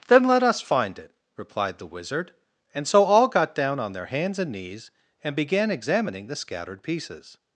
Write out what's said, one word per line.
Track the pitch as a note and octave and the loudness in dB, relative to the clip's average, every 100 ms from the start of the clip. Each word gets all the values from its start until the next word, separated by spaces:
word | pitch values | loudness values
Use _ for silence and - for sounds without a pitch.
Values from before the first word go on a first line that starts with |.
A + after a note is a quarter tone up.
| - | 6
"Then | B3 | 6
let | B3+ B3+ | 6 4
us | B3 A#3 | 2 0
find | - C#3 G#2 F2+ | 0 0 0 -6
it," | D#2+ _ _ | -18 _ _
replied | - G2+ - G2 F2 | -16 -10 -4 -4 -6
the | |
Wizard, | E2+ E2+ F2 C#3+ F3+ _ _ _ _ | -14 -12 -8 -8 -8 _ _ _ _
and | C#3 D3 | -8 4
so | G#3 | 4
all | F#3+ G#3 B3 | 8 6 6
got | F#3 D#3+ | 2 0
down | - C#3 C#3 | 0 -2 -2
on | G#2+ | -4
their | F#2 F2+ | -6 -6
hands | C3+ F#3+ G3 | -4 -4 -4
and | E3+ | -6
knees | G2+ F2+ G#2 - _ _ _ | -6 -10 -12 -18 _ _ _
and | D3+ | -6
began | C#3+ C#3+ F#3+ A3 | -4 0 0 0
examining | D#3+ A2+ G3 A3 F#2+ G#2 | -2 -2 -2 -2 -6 -10
the | |
scattered | C#3+ - F2+ E2+ F#2+ | -10 -8 -8 -8 -10
pieces. | - E3 - D#2 - - _ | -8 -8 -8 -16 -18 -20 _